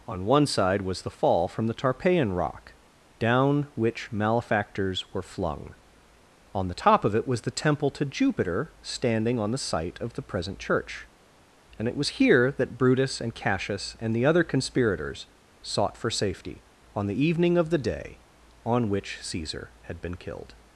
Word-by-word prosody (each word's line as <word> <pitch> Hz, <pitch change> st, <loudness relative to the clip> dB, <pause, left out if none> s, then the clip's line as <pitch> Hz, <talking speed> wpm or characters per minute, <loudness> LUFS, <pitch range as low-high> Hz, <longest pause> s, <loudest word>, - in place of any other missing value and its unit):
On 95 Hz, 0 st, -7 dB
one 140 Hz, +5 st, +6 dB
side 95 Hz, -4 st, +2 dB
was 95 Hz, -2 st, -5 dB
the -, -, -7 dB
fall -, -, +3 dB
from 110 Hz, -, -3 dB
the 115 Hz, -, -1 dB
Tarpeian 130 Hz, -, +2 dB
rock, 90 Hz, 0 st, -5 dB, 0.4 s
down 135 Hz, +5 st, +3 dB
which 115 Hz, +3 st, -2 dB
malefactors 105 Hz, -3 st, -1 dB
were -, -, -4 dB
flung. -, -, -7 dB, 0.8 s
On 95 Hz, -1 st, -2 dB
the 90 Hz, -, -7 dB
top 210 Hz, -, +5 dB
of 115 Hz, -3 st, +2 dB
it 115 Hz, -, 0 dB
was 125 Hz, -4 st, -1 dB
the 130 Hz, -, -4 dB
temple 145 Hz, 0 st, +1 dB
to 150 Hz, -, -3 dB
Jupiter, 265 Hz, -, -1 dB
standing 115 Hz, 0 st, 0 dB
on 105 Hz, 0 st, -1 dB
the 130 Hz, -, -1 dB
site 90 Hz, -, -4 dB
of 120 Hz, -1 st, -6 dB
the 140 Hz, -, -8 dB
present 95 Hz, -8 st, -6 dB
church. -, -, -3 dB, 0.7 s
And 110 Hz, -, -2 dB
it 120 Hz, -, -3 dB
was 145 Hz, 0 st, -2 dB
here 135 Hz, -, +7 dB
that -, -, -3 dB
Brutus 130 Hz, 0 st, +3 dB
and 115 Hz, -1 st, -6 dB
Cassius 100 Hz, 0 st, -3 dB
and 110 Hz, -1 st, -2 dB
the 120 Hz, +3 st, +2 dB
other 170 Hz, +3 st, +6 dB
conspirators 135 Hz, -5 st, -1 dB, 0.3 s
sought -, -, -1 dB
for -, -, -3 dB
safety -, -, -4 dB, 0.3 s
on 105 Hz, -1 st, -2 dB
the 100 Hz, +7 st, 0 dB
evening 175 Hz, +2 st, +4 dB
of 170 Hz, -2 st, +3 dB
the 170 Hz, -, +3 dB
day 130 Hz, -, -6 dB, 0.4 s
on 115 Hz, -1 st, +1 dB
which 100 Hz, 0 st, -4 dB
Caesar 80 Hz, -, -7 dB
had 85 Hz, -2 st, -13 dB
been 85 Hz, +1 st, -8 dB
killed. -, -, -13 dB
120 Hz, 175 wpm, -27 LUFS, 100-140 Hz, 0.8 s, here